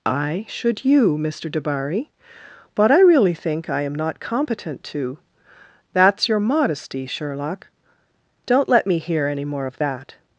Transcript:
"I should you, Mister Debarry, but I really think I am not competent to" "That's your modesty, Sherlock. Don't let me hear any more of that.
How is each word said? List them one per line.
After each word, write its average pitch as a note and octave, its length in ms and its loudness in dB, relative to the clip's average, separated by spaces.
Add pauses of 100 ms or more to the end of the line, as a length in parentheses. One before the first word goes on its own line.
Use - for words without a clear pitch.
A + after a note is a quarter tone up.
"I D3 440 -4
should - 380 -4
you, B3 320 4
Mister D#3 320 -6
Debarry, D3 600 -4 (640)
but G#3+ 160 4
I D4+ 120 6
really C#4+ 320 6
think D#3+ 340 -4
I C#3+ 140 -2
am C#3+ 120 -4
not D#3 240 -4
competent A#3 640 -6 (140)
to" C#3 220 -4 (760)
"That's F#3+ 320 2
your G#3+ 140 0
modesty, G#3 680 -2
Sherlock. D3 600 -8 (800)
Don't C4 240 2
let - 160 4
me F3 120 2
hear D#3+ 280 -2
any C#3+ 180 -4
more C#3+ 220 -4
of C3 160 -8
that. C3+ 380 -4 (240)